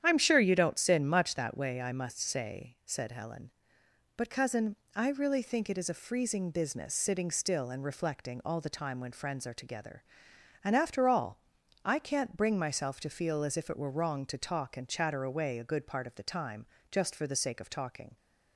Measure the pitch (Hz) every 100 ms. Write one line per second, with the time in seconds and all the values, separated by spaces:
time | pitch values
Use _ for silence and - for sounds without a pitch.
0 | 330 330 - 302 190 180 170 - - 165
1 | 143 180 170 - 117 - 139 127 123 127
2 | 123 - - 135 107 98 120 _ - -
3 | 117 120 110 113 - _ _ _ _ _
4 | _ - 233 - 262 233 220 202 _ 208
5 | 247 277 285 277 233 233 208 185 175 170
6 | - 247 240 208 180 170 151 - 69 -
7 | - 185 175 - - 170 123 131 139 -
8 | 165 135 - 123 - 165 151 - 143 127
9 | 123 - 143 135 120 117 123 110 101 -
10 | _ - - - - - 196 240 320 -
11 | 254 233 101 - _ _ _ _ - 285
12 | - 285 254 - 220 202 156 - 139 -
13 | 151 - 165 151 147 165 - - 143 139
14 | 165 143 - 135 - 170 135 - 131 -
15 | 160 139 131 143 151 120 113 151 - 135
16 | 123 - - 180 139 107 - _ _ 196
17 | 180 - 147 139 131 117 - - 127 -
18 | - - _ _ _